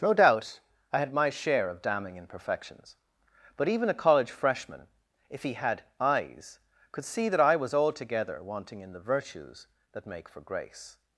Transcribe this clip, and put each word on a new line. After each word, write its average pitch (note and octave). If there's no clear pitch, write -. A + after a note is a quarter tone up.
No G#3
doubt C3+
I C#3
had C#3
my D3
share C3
of F2
damning G2+
imperfections, -
but C#3+
even A3+
a F#3
college D3
freshman, F#2+
if -
he C3
had A2+
eyes, A2
could D3
see A3+
that F3+
I D#3
was C3
altogether A#2
wanting G2+
in F#2+
the F2
virtues F#2
that -
make F2
for -
grace. -